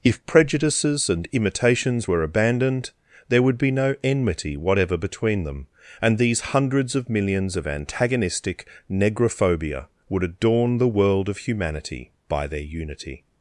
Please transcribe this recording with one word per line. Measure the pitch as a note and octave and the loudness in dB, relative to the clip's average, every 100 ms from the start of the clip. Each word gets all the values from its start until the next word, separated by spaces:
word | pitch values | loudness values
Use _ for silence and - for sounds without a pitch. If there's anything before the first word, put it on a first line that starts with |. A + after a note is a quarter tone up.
If | B2+ - | 2 0
prejudices | - D#3+ D3+ D3+ D3+ - D3 D3 - | 4 4 4 0 -2 0 -2 -2 -2
and | E2+ E2 | -2 -2
imitations | C3 G2+ - A#2+ B2 C3 A#2+ G#2+ | -2 -2 0 0 2 0 -2 0
were | F2 | 0
abandoned | D#2+ G#2+ A2+ A#2+ C3 C3 - _ _ - _ | 0 0 2 2 0 -2 -6 _ _ -20 _
there | B2 | 4
would | B2+ B2 | 4 2
be | C#3 | 0
no | C3 C3+ C3+ | 0 -2 0
enmity | C3 C#3 A#2+ E2 D#2 C#2+ | 0 2 0 0 -4 -4
whatever | E2+ G2 F2+ F2 | 0 2 2 0
between | F#2+ - A2+ G#2 | -4 -4 -2 0
them, | D#2 C#2 C2+ _ - - | -4 -6 -12 _ -20 -2
and | A2+ A2 | 2 4
these | A#2+ A#2 - C#3 | 2 2 0 0
hundreds | C3+ C3+ B2+ C3+ | 2 0 0 -4
of | B2+ | 0
millions | G#2+ G2 G2 F#2+ F2+ | 0 2 0 0 -4
of | D2+ | -4
antagonistic | D2 D2 - B2 B2 F#2 - G2 F2 - - _ | -6 -8 -2 0 2 0 -2 -6 -8 -14 -20 _
negrophobia | F#2+ G2+ A2 A#2 - F#2+ E2+ D#2 C2+ - _ _ | 0 0 2 0 2 2 2 -2 -6 -12 _ _
would | F#2 | -2
adorn | F2+ F2 A2+ A#2 A#2+ A#2+ | -2 0 2 4 2 2
the | B2 | 2
world | G#2 G2+ G2 G2 | 4 2 2 0
of | G2 | -6
humanity | - G#2+ E2 D2+ - B1+ B1 _ _ | -6 -4 -4 -4 -8 -12 -12 _ _
by | D2 D2 | -4 -4
their | D2 | -6
unity. | D2+ D#2+ D#2 C#2+ C#2+ C2 _ _ | -8 -8 -8 -10 -12 -14 _ _